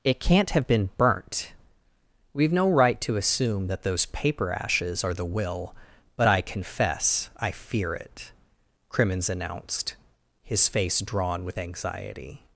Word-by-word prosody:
It 130 -1 +2
can't 185 +6 +4
have 160 -6 +2
been 110 -6 +2
burnt!" 120 -7 +1 0.8
"We've 150 +2 +2
no 185 +2 +4
right 125 -8 +5
to 115 - -1
assume 100 -1 +1
that 95 0 -5
those 90 -2 +1
paper 145 -11 -2
ashes 90 -1 -1
are 90 -1 -1
the 90 0 -5
will, 90 -1 -5 0.4
but - - +3
I - - +6
confess - - 0
I - - -2
fear - - -4
it," - - -12 0.6
Crimmins 90 -2 +1
announced, 90 -3 -5 0.5
his - - +4
face 95 -4 +1
drawn 95 -4 -3
with 90 0 -7
anxiety. 90 -1 -8
95 Hz, 145 wpm, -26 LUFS, 90-125 Hz, 0.8 s, I